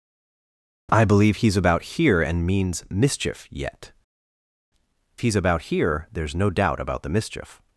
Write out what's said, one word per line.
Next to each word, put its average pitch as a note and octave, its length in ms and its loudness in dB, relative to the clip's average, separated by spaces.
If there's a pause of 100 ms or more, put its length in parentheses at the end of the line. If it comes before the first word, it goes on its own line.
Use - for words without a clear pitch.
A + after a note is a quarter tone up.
(920)
I A2 120 4
believe G#2 340 4
he's G2+ 180 2
about F2 280 2
here A#2+ 360 2
and E2 260 0
means F#2+ 440 -2
mischief - 600 -2
yet." - 400 -10 (1300)
"He's A2 160 0
about F2 340 0
here, F2 400 -2
there's D#2 240 -6
no G2 160 0
doubt E2+ 300 0
about C2 240 -6
the C#2 80 -8
mischief." - 500 -6 (160)